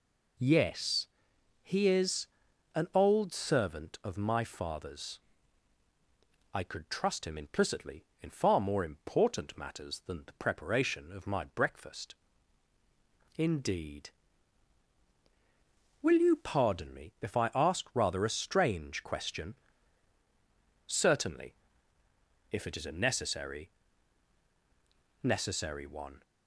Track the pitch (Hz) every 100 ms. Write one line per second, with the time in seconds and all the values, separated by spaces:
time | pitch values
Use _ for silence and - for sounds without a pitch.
0 | _ _ _ _ 123 160 98 - - -
1 | - _ _ _ _ _ - 190 202 185
2 | 185 - - _ _ _ _ 156 170 190
3 | 202 214 196 - - 143 95 76 82 -
4 | 107 92 104 117 117 - 87 78 73 71
5 | - - _ _ _ _ _ _ _ _
6 | _ _ _ _ _ 98 92 90 - -
7 | 196 - - 78 73 - 202 - 69 71
8 | _ _ - - 190 190 101 101 82 73
9 | - 151 226 - 76 - 71 - 71 -
10 | - 85 71 _ 113 - 78 117 135 -
11 | - 98 101 98 71 - 143 - - -
12 | - - _ _ _ _ _ _ _ _
13 | _ _ _ - 160 156 127 90 78 73
14 | - _ _ _ _ _ _ _ _ _
15 | _ _ _ _ _ _ _ _ _ _
16 | 302 339 349 320 - 151 117 87 69 65
17 | 76 _ 113 120 113 131 165 180 - 127
18 | 98 92 110 - - 190 160 90 71 -
19 | - - - - 80 127 _ _ _ _
20 | _ _ _ _ _ _ _ _ - -
21 | 190 143 95 65 62 _ _ _ _ _
22 | _ _ _ _ _ 104 - 80 73 80
23 | 123 - - 76 69 71 - _ _ _
24 | _ _ _ _ _ _ _ _ _ _
25 | _ _ 131 104 - 90 82 73 71 73
26 | 69 67 _ _